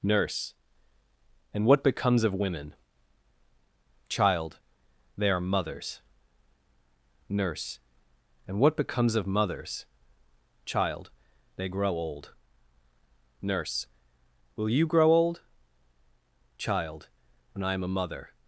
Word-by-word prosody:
NURSE: 105 +1 +1 1.0
And 105 +1 0
what 140 +2 +8
becomes 125 -3 +4
of 110 -3 +3
women! 90 -7 -3 1.4
CHILD: 85 -6 +2 0.6
They 100 0 +2
are 90 -2 +3
mothers. 90 -2 -3 1.3
NURSE: 100 -5 -2 0.7
And 95 +2 -4
what 150 +4 +6
becomes 120 -6 +1
of 110 -4 0
mothers? 100 -1 -1 0.8
CHILD: - - -2 0.4
They 95 0 -4
grow 100 +1 0
old. 80 -4 -6 1.1
NURSE: - - -2 0.7
Will 110 0 -2
you 145 +8 +4
grow 160 0 +6
old? 165 +1 +4 1.2
CHILD: - - -3 0.4
When 100 -1 -5
I 95 - +1
am 95 -1 -2
a 90 +1 -3
mother. 95 -2 -4
100 Hz, 100 wpm, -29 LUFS, 95-120 Hz, 1.4 s, what